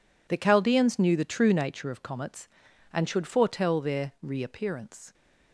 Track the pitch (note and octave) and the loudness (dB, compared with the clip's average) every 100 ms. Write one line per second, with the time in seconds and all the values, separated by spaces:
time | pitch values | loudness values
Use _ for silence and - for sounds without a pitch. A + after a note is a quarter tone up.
0 | _ _ _ E3+ G3+ G#3 G3 B3+ B3 - | _ _ _ -2 4 4 4 2 2 2
1 | F3+ E3 D#3 - A3+ F3+ C#3 - C#3 B2 | 2 2 -2 2 4 4 0 -6 -10 -10
2 | - B2+ C#3+ - - _ _ _ _ E3+ | -10 -10 -10 -12 -20 _ _ _ _ -4
3 | E3 F#3+ D#3+ B3+ A3 - F3+ D#3+ C#3+ C#3 | -2 -2 -2 0 0 0 0 0 -2 -4
4 | C#3 _ D3 C3+ B2 - G#3+ C#3 A2 - | -6 _ -8 -6 -8 -6 -8 -6 -12 -18
5 | - _ _ _ _ | -20 _ _ _ _